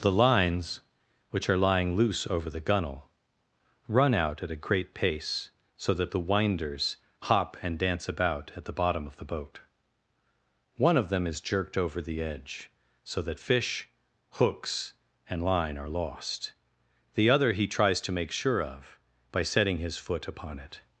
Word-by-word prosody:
The 100 Hz, -, +5 dB
lines, 90 Hz, -6 st, +4 dB, 0.5 s
which -, -, -2 dB
are 95 Hz, -2 st, +4 dB
lying 95 Hz, -2 st, +3 dB
loose 110 Hz, -1 st, +2 dB
over 85 Hz, -1 st, -2 dB
the 80 Hz, 0 st, -9 dB
gunwale, 80 Hz, -9 st, 0 dB, 0.8 s
run 125 Hz, +3 st, +5 dB
out 75 Hz, -5 st, 0 dB
at 90 Hz, -, -5 dB
a 80 Hz, -2 st, -8 dB
great 95 Hz, -4 st, 0 dB
pace, 75 Hz, 0 st, -1 dB, 0.3 s
so 100 Hz, -, +1 dB
that 90 Hz, 0 st, -1 dB
the 95 Hz, -, -1 dB
winders 90 Hz, -6 st, +1 dB, 0.3 s
hop -, -, +3 dB
and 85 Hz, -3 st, -3 dB
dance 90 Hz, -2 st, -1 dB
about 75 Hz, 0 st, -1 dB
at -, -, -12 dB
the -, -, -7 dB
bottom 90 Hz, -3 st, 0 dB
of 75 Hz, 0 st, -15 dB
the -, -, -13 dB
boat. 75 Hz, -4 st, -7 dB, 1.2 s
One -, -, +5 dB
of -, -, +1 dB
them 95 Hz, -3 st, 0 dB
is 80 Hz, -2 st, -4 dB
jerked 95 Hz, +2 st, -2 dB
over 85 Hz, -2 st, -1 dB
the 80 Hz, 0 st, -6 dB
edge, 70 Hz, -3 st, -7 dB, 0.3 s
so -, -, -4 dB
that -, -, -6 dB
fish, 125 Hz, -1 st, +1 dB, 0.4 s
hooks, -, -, 0 dB, 0.4 s
and 85 Hz, -1 st, -3 dB
line 85 Hz, -6 st, +1 dB
are 70 Hz, +1 st, -8 dB
lost; 85 Hz, -2 st, -4 dB, 0.6 s
the 110 Hz, +2 st, +5 dB
other 135 Hz, -2 st, +6 dB
he 105 Hz, -2 st, +1 dB
tries 100 Hz, -3 st, +3 dB
to 90 Hz, -2 st, -3 dB
make 85 Hz, -3 st, -3 dB
sure -, -, +1 dB
of 70 Hz, 0 st, -8 dB, 0.3 s
by -, -, +1 dB
setting 100 Hz, -4 st, +3 dB
his 85 Hz, 0 st, -5 dB
foot -, -, -5 dB
upon 75 Hz, -3 st, -9 dB
it. 70 Hz, 0 st, -15 dB
90 Hz, 170 wpm, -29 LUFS, 80-95 Hz, 1.2 s, other